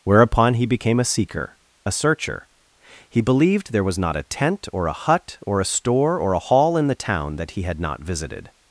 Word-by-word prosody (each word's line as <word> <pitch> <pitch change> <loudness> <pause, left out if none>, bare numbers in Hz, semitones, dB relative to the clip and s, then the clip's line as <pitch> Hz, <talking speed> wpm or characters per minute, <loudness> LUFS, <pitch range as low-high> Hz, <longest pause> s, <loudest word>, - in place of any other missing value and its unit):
Whereupon 115 +3 +5
he 120 +1 +1
became 120 -1 +1
a 125 - +1
seeker, - - -2 0.3
a - - -2
searcher; - - -1 0.6
he 115 - +1
believed 160 - +2
there 105 -3 +1
was 95 -1 -2
not 85 -4 -2
a 70 - -4
tent 160 - -2
or 90 -3 -2
a 80 - -2
hut - - 0
or 100 0 -1
a 95 - 0
store 135 - +1
or 95 - 0
a 90 - +1
hall 150 - +3
in 150 -2 +2
the 130 - 0
town 75 -12 -4
that 85 - -8
he 100 - -7
had 90 -3 -6
not 75 -4 -6
visited. 80 -2 -8
110 Hz, 215 wpm, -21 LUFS, 90-130 Hz, 0.6 s, Whereupon